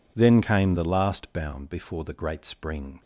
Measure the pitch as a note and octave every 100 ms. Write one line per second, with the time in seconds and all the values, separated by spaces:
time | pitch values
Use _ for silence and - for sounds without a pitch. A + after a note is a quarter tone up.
0 | _ A2 A#2 A#2 G#2 G2+ F#2+ F2 E2 F#2
1 | G2 F#2+ - E2+ D#2 C#2 C#2+ F2 - E2
2 | D#2+ - D#2 D#2 - - D#2+ D#2 C2+ C#2+